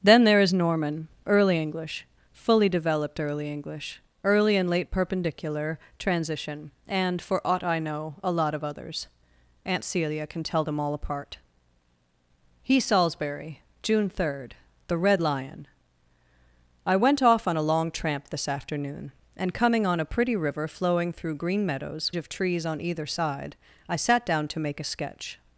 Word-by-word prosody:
Then 225 +4 +11
there 210 -2 +8
is 195 -2 +5
Norman, 160 -3 0 0.2
Early 200 -4 +5
English, 155 - -6 0.3
fully 220 -3 +4
developed 160 -4 -1
Early 150 -1 -3
English, 145 +1 -9 0.2
Early 210 +1 +5
and 185 -2 +2
Late 175 0 0
Perpendicular, 165 -4 -2 0.2
Transition, 155 -4 -3 0.2
and, 185 -2 0
for 185 - -1
aught 180 0 +1
I 170 -2 +1
know, 155 -1 -5
a 185 - +1
lot 160 -3 +1
of 150 - -7
others. 150 - -6 0.6
Aunt 180 -1 -1
Celia 155 -3 -2
can 165 +2 -8
tell 160 0 0
them 150 -1 -4
all 145 0 -1
apart. 145 - -8 1.3
He 265 +1 +5
Salisbury, 160 - 0 0.2
June 215 -2 +2
third, 140 -9 -4 0.3
The 175 - 0
Red 195 +1 +4
Lion. 135 - -3 1.2
I 185 - +4
went 270 +8 +5
off 230 -3 +6
on 175 -3 +1
a 155 - 0
long 160 +1 +1
tramp 145 -3 -3
this 145 - -4
afternoon, 140 0 -6 0.2
and 185 +1 -3
coming 230 -2 +3
on 175 -2 +2
a 160 - 0
pretty 240 +6 0
river 155 -2 -2
flowing 175 +1 0
through 165 -1 -6
green 180 +7 -1
meadows, 155 +1 -3
of 165 - -5
trees 175 -3 -1
on 160 -2 -3
either 170 -3 -4
side, 150 -3 -4 0.3
I 170 - -1
sat 240 +7 +4
down 155 -3 0
to 160 - -5
make 145 0 -4
a 155 - -6
sketch. - - -6
165 Hz, 160 wpm, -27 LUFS, 150-185 Hz, 1.3 s, Then